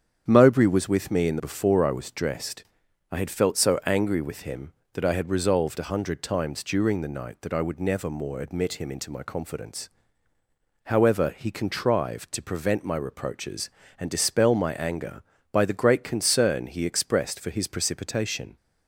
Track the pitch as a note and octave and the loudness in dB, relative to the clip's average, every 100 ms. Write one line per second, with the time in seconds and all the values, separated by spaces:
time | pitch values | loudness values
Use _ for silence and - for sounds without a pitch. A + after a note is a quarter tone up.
0 | _ _ - A#2 C3 B2+ G#2+ F#2 G2 G2 | _ _ 6 10 10 8 6 4 2 0
1 | - F#2 E2 D#2 D2+ - G2+ F#2+ D#2 B1+ | 2 0 2 0 -6 0 4 4 4 0
2 | - - D#2+ C2 - - _ _ _ _ | -8 -4 -4 -4 -10 -12 _ _ _ _
3 | _ F2+ F#2+ - G2 - G#2 F2+ - G2 | _ -6 -6 2 2 4 2 2 2 0
4 | G2+ F2+ D2 - - B1+ D2 _ _ - | 0 -2 -4 -8 -10 -10 -12 _ _ -2
5 | F2+ F2 E2+ F#2+ F#2 F#2 D#2+ - D#2+ G2 | 0 0 -2 0 2 2 0 -4 -4 -4
6 | F#2 E2 - F#2+ D#2 C#2+ - G2 A2 G2 | -4 -6 -4 -4 -4 -6 -4 0 0 0
7 | D2+ C#2 A#1+ - - E2 E2 D2+ F#2 F#2+ | -4 -8 -10 -12 -4 -2 -2 -2 -2 -2
8 | E2+ D2+ C#2+ C2 C#2+ F2 F2+ - D2 C2+ | -4 -6 -6 -6 -6 -4 -4 -4 -8 -8
9 | D#2 C2+ C2+ F2 E2 D2 G#1+ - - _ | -10 -12 -8 -8 -8 -10 -10 -14 -14 _
10 | _ _ _ _ _ _ _ _ - A2+ | _ _ _ _ _ _ _ _ 0 4
11 | A2+ G2 D#2 - A2 - G2+ - B2 A2 | 4 4 0 -2 -8 -4 -6 -2 0 0
12 | B1+ A1+ - - - F2 E2+ G#2 G2 D#2+ | -2 -8 -10 -10 -8 -4 -2 -2 -2 -4
13 | C2+ - C2+ - - G1+ - _ - _ | -6 -6 -8 -8 -10 -10 -12 _ -20 _
14 | F2 E2+ - - A2+ A2+ E2+ - E2 E2+ | -6 -2 0 4 4 4 0 -2 -4 -4
15 | C#2+ - _ _ _ G#2+ G2+ G2 A#2+ B2+ | -8 -12 _ _ _ 2 2 4 4 4
16 | - A#2 - - A2+ C#2 B1 E2+ E2+ - | 0 -2 0 2 2 0 -4 -4 -2 -2
17 | - G2 - - F2+ G#2 F#2+ - - F2 | 0 0 0 -8 -6 -6 -6 -4 -4 -6
18 | G2 A2+ A2 - - G#1 _ _ | -6 -4 -4 -6 -10 -18 _ _